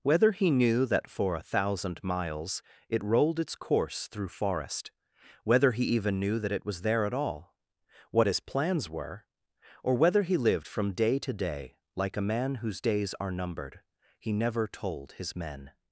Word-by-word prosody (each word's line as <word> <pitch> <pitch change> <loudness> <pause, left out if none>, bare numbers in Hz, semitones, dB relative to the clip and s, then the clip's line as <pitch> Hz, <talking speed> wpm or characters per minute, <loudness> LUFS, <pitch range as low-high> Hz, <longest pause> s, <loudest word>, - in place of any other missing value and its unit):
Whether 170 +10 +6
he 195 -3 +2
knew 125 -2 +4
that 105 - +1
for 95 -3 -1
a 80 - -7
thousand 95 -3 -1
miles 85 -2 -2 0.3
it 115 -2 0
rolled 120 +11 +3
its 165 - 0
course - - 0
through 100 -3 -6
forest, 90 -7 -3 0.5
whether 125 +3 +6
he 125 +3 0
even 105 -4 +1
knew 105 +3 0
that 100 -2 -2
it - - -3
was 100 -4 -4
there 110 0 +2
at 105 - -3
all; 130 - -4 0.5
what 115 -1 +5
his 95 - +3
plans 150 - -1
were, 80 - -8 0.6
or 130 - +3
whether 175 +9 +5
he 185 -1 +2
lived 120 -6 +1
from 100 -2 -2
day 115 +7 +2
to - - -4
day 75 -10 -5 0.2
like 95 0 -2
a 105 0 -1
man 125 +5 0
whose 110 -4 -3
days 105 -5 0
are 100 -1 -3
numbered 90 -6 -6 0.4
he 110 - -4
never 115 +1 0
told 70 -6 -7
his - - -6
men. 75 -5 -8
105 Hz, 180 wpm, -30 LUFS, 90-125 Hz, 0.6 s, Whether